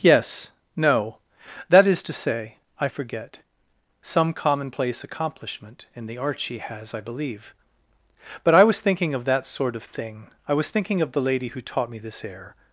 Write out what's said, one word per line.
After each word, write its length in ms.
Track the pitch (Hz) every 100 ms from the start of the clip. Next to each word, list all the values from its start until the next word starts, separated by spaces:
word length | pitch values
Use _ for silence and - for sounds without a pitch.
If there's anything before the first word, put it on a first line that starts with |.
'Yes, 480 | 175 135 - - - _ _
no, 420 | - 156 123 107 - _ _ - - -
that 160 | 180
is 160 | 196 180
to 80 | -
say, 440 | - - 117 110 - _ -
I 80 |
forget: 540 | 143 - 120 113 120 - _ _ _ _ _ _
some 320 | - 170 165
commonplace 720 | 160 151 143 139 - 127 120
accomplishment 840 | - - 160 - 110 - 104 127 -
in 140 | - 113
the 100 | 120
art 220 | 139 135
she 200 | - 117
has, 360 | - 110 110
I 60 | 110
believe; 520 | 107 123 147 101 - _ _ _ _ _ _ _ - -
but 100 | 170
I 80 | 165
was 160 | 220 -
thinking 340 | 202 185 165
of 120 | 135
that 200 | 123 131
sort 300 | - - 131
of 80 | 113
thing; 440 | - - 113 110 110 _ -
I 60 |
was 180 | 147 151
thinking 300 | 220 185 190
of 100 | 156
the 100 | 143
lady 280 | 131 131 127
who 120 | 127
taught 300 | - - 117
me 80 | 113
this 240 | 110 -
air. 320 | 107 92 95 - _